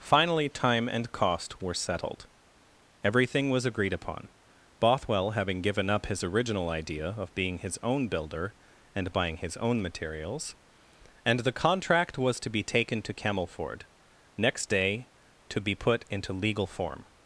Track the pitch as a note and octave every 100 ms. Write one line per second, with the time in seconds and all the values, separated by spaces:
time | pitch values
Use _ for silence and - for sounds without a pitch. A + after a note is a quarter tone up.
0 | - D3 E3+ E3 D3 - B2+ A#2 A#2+ A#2
1 | A#2 - G2+ F2 - - F#2 F2 - E2+
2 | - - - _ _ _ _ _ _ _
3 | G2+ A#2+ B2 C#3+ C#3 B2+ A#2+ A2 G2 F2+
4 | - D#2 - _ _ - _ _ A2+ C3
5 | - G2+ G2 G#2+ G2 F#2 F#2 G2+ F#2+ G#2
6 | - G2+ F#2 G2+ A#2+ G2+ E2+ D#2+ D#2+ D2+
7 | D#2+ G#2+ F#2+ - F#2 F2 G2 - A#2 C#3
8 | A#2 F2 D#2 D#2 G2 - - - _ G2+
9 | F2+ F#2+ F2 D#2+ F2 - A#2 A#2+ F2+ -
10 | D#2+ D#2 D#2+ C#3+ - - _ _ - -
11 | - - - A#2+ B2 - D#3+ F#3+ - E3+
12 | F3 - B2+ A#2+ A#2+ A2 - A#2+ A2+ A2+
13 | G2 G2+ G#2+ G2+ F2 - C#2 A1 - _
14 | _ _ _ - A2+ - - G2+ F#2+ G#2+
15 | B2+ _ _ _ _ - G2+ G2+ - A#2
16 | - G2+ - F#2+ G#2+ G#2 F#2+ - E2+ C#2
17 | - _